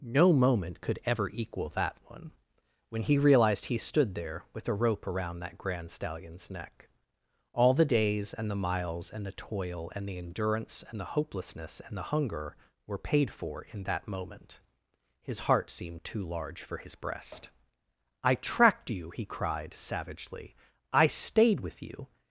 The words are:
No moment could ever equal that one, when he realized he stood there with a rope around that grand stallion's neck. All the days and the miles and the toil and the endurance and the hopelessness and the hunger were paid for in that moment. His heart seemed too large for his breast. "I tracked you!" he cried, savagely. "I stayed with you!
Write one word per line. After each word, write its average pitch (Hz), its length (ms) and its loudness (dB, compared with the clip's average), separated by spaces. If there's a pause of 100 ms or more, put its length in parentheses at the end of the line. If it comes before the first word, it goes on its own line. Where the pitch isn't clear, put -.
No 139 300 6
moment 123 480 4
could - 240 -2
ever 110 240 0
equal 95 400 -4
that 92 260 -2 (100)
one, - 260 -16 (580)
when 113 140 -4
he 143 160 4
realized 123 480 6
he 120 100 -2
stood 110 380 2
there 82 360 -6
with - 160 -8
a 117 60 0
rope 110 320 0
around 87 360 -4
that 87 180 -10
grand 87 320 -4
stallion's 82 580 -8
neck. - 380 -12 (680)
All 127 220 6
the 156 100 6
days 107 480 2
and 110 160 -4
the 101 60 -2
miles 90 560 -2
and 104 160 -6
the - 60 -8
toil 90 600 -6
and 101 160 -6
the 92 80 -6
endurance 107 720 -2
and 113 100 -8
the 92 120 -8
hopelessness - 760 -4
and - 100 -10
the 92 140 -6
hunger 87 460 -2 (320)
were 101 100 -4
paid 147 340 0
for 82 380 -8
in 101 140 -8
that 95 240 -4
moment. 92 520 -10 (640)
His - 200 -6
heart 123 280 2
seemed 85 340 -6
too 104 200 -4
large 82 400 -6
for - 140 -8
his - 180 -12
breast. - 540 -8 (760)
"I 131 100 4
tracked - 560 4
you!" 87 220 -6
he 104 140 -6
cried, 78 500 -4
savagely. - 800 -4 (360)
"I 143 140 6
stayed - 540 4
with 90 200 -8
you! - 280 -10 (240)